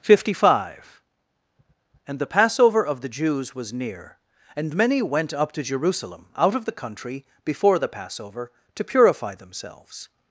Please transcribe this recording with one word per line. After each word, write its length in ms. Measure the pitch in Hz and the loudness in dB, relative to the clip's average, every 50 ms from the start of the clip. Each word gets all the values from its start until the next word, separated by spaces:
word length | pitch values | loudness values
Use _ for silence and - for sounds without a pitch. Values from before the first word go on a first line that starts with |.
Fifty 540 | - - 208 202 - 220 190 - - 185 143 | 8 6 6 6 6 -6 0 4 4 4 4
five 440 | 110 95 85 - - - - - _ _ _ _ _ _ _ _ _ _ _ _ _ _ _ _ _ _ _ _ _ _ | 4 0 -8 -14 -18 -20 -20 -20 _ _ _ _ _ _ _ _ _ _ _ _ _ _ _ _ _ _ _ _ _ _
And 100 | - 139 | -12 -6
the 80 | 135 131 | -6 -6
passover 580 | - - 190 220 226 - - 247 233 214 220 185 | 0 2 2 2 4 4 4 4 6 6 2 0
of 180 | 143 143 127 | 0 -4 -6
the 80 | 123 131 | -6 -10
Jews 440 | 113 135 156 156 147 135 131 - - | -6 -2 -2 0 0 -2 -4 -6 -8
was 180 | 127 120 101 | -10 -10 -8
near; 460 | 113 123 127 117 95 90 - - - _ _ _ _ _ _ _ - | -6 -6 -6 -6 -8 -10 -16 -20 -20 _ _ _ _ _ _ _ -8
and 180 | 147 156 156 156 | -6 -6 -4 0
many 300 | 180 220 240 277 277 226 | 0 2 2 2 0 -2
went 280 | 143 139 151 160 147 | -2 -2 -2 -2 -4
up 200 | 156 143 151 147 | -2 -4 -4 -2
to 120 | - 156 135 | -2 -8 -6
Jerusalem, 680 | 120 135 131 143 180 185 - - 92 87 85 87 _ _ | -4 -4 0 0 -2 -2 -2 -8 -12 -14 -16 -20 _ _
out 200 | - 151 - 214 | 2 2 2 2
of 100 | 254 220 | 0 -6
the 60 | - | -6
country, 520 | - - - 117 107 - - 123 131 139 _ _ _ _ _ | -8 -8 -12 -12 -12 -10 -10 -10 -10 -10 _ _ _ _ _
before 320 | 156 147 - - 202 190 | -6 -4 2 4 4 4
the 100 | 165 135 | 4 0
passover, 640 | 113 - 107 95 90 - - 107 101 98 117 120 - _ _ _ _ _ | -4 -6 -10 -12 -12 -12 -12 -12 -12 -10 -12 -12 -12 _ _ _ _ _
to 100 | - 202 | -8 -8
purify 520 | - - 262 240 196 156 - 123 101 98 | -2 4 6 6 6 6 2 -6 -8 -8
themselves. 760 | - - 90 92 - - 92 - - - _ - - - _ _ _ _ _ | -12 -18 -16 -14 -14 -14 -14 -16 -18 -20 _ -18 -18 -18 _ _ _ _ _